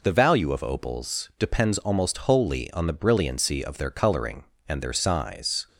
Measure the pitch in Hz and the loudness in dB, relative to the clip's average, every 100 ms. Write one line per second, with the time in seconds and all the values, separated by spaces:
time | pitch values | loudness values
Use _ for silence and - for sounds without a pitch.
0 | 107 87 139 151 73 67 60 67 62 62 | 2 4 4 4 2 -2 -4 -6 -6 -8
1 | 60 - - _ 104 - 110 101 101 98 | -6 -8 -8 _ -2 2 2 0 0 0
2 | 90 - - 131 101 65 58 - 85 78 | 0 -2 2 4 4 -2 -4 -4 -2 0
3 | 107 113 73 64 - 71 - - 69 - | 2 4 2 -2 -2 -2 -4 -6 -6 0
4 | 110 78 57 69 - _ - 78 64 - | 2 2 -4 -8 -18 _ -6 -4 -4 -2
5 | - 85 107 - - - - | 0 0 -2 -6 -4 -4 -6